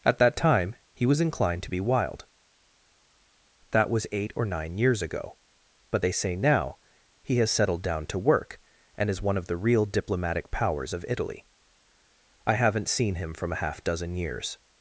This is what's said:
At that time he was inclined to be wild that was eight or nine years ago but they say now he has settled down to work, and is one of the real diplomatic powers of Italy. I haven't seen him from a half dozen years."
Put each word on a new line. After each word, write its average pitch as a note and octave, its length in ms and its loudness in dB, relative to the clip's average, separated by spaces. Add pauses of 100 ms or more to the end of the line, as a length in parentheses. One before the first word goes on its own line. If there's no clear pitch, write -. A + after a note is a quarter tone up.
At - 140 4
that A#2+ 180 6
time A2 400 2 (180)
he - 120 0
was C#3+ 160 4
inclined F#2 420 0
to - 60 -10
be F2+ 100 -2
wild G2 460 0 (1500)
that A2 180 4
was A2 220 0
eight G#2 240 -4
or A#2+ 100 0
nine E2+ 320 -4
years A#2 240 2
ago - 360 -6 (540)
but G2+ 120 0
they F#2 120 2
say F2+ 240 -2
now G2 400 0 (460)
he B2+ 160 0
has A2+ 120 2
settled F#2+ 320 0
down D#2+ 240 -4
to F#2+ 120 -4
work, B2 400 0 (380)
and G#2 140 0
is F#2+ 100 -4
one G2+ 160 0
of F2 120 -4
the F2 80 -2
real A2 280 2
diplomatic F2+ 680 -2
powers D#2+ 440 -2
of F2 120 -8
Italy. - 380 -6 (1000)
I A2 80 2
haven't A2 340 2
seen G2+ 280 0
him D#2+ 180 -6
from E2+ 180 -4
a E2 40 -2
half D2+ 280 -6
dozen F2 320 -2
years." D2+ 440 -6 (220)